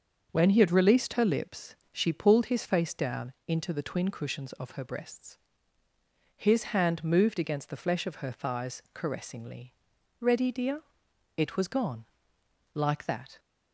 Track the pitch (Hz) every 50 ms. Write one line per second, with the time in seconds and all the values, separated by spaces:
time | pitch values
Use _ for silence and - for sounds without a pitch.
0 | _ _ _ _ _ _ - 160 170 196 196 233 220 170 170 185 185 196 240 247
1 | - - - - 233 208 143 127 - - - - - - - _ _ _ _ -
2 | - 170 156 - - 208 214 240 233 - 254 226 - - - 175 170 - - -
3 | - 123 123 123 120 127 - _ _ - 165 165 - - 160 147 143 - - 180
4 | 180 196 - - 151 139 - - 139 131 - - 135 - - - 131 - 123 -
5 | 165 - - - - - - _ _ _ _ _ _ _ _ _ _ _ _ _
6 | _ _ _ _ _ _ _ _ - 208 220 226 - - - 196 175 170 170 156
7 | 151 160 165 180 208 220 - - 160 - 151 139 - _ - - - 180 180 170
8 | - 185 147 - - 131 123 _ - 131 123 120 123 127 - - _ _ _ -
9 | - 156 131 - - - - 117 113 120 123 120 123 127 _ _ _ _ _ _
10 | _ _ _ _ 233 240 240 233 254 254 240 254 247 262 285 311 _ _ _ _
11 | _ _ _ _ _ _ _ - 156 - - - 190 - - - 247 156 117 113
12 | 113 _ _ _ _ _ _ _ _ _ _ _ _ _ _ 147 147 147 147 -
13 | - - 127 110 127 - - - _ _ _ _ _ _